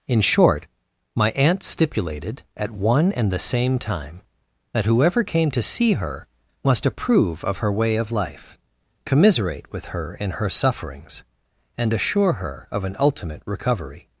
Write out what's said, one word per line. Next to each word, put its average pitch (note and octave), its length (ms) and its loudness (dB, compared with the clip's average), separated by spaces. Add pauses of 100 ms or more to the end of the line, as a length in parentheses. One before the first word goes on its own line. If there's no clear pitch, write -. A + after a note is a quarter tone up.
In A#2+ 140 4
short, G#2+ 460 4 (480)
my A2 160 2
aunt E3 320 0
stipulated, F2+ 800 -4 (120)
at G#2+ 160 -4
one A#2+ 400 2
and A2 200 0
the F2+ 80 0
same B2+ 400 0
time, D#2+ 420 -6 (520)
that G#2+ 120 0
whoever C#3 380 2
came D#3+ 280 0
to A#2 100 -2
see A3+ 320 2
her D#2 340 -6 (360)
must C3 220 2
approve A#2+ 580 2
of G2 160 -4
her G#2 120 0
way A2 240 0
of A2 160 -2
life, F#2 460 -4 (480)
commiserate C3 680 2
with F#2 140 -8
her E2+ 300 -6
in G2+ 160 -4
her G#2 180 -2
sufferings, - 760 -2 (540)
and A2+ 160 0
assure F#3+ 400 0
her F2 380 -8
of G#2 120 -4
an F#2+ 160 -6
ultimate A2 460 -2
recovery. F#2 640 -4 (120)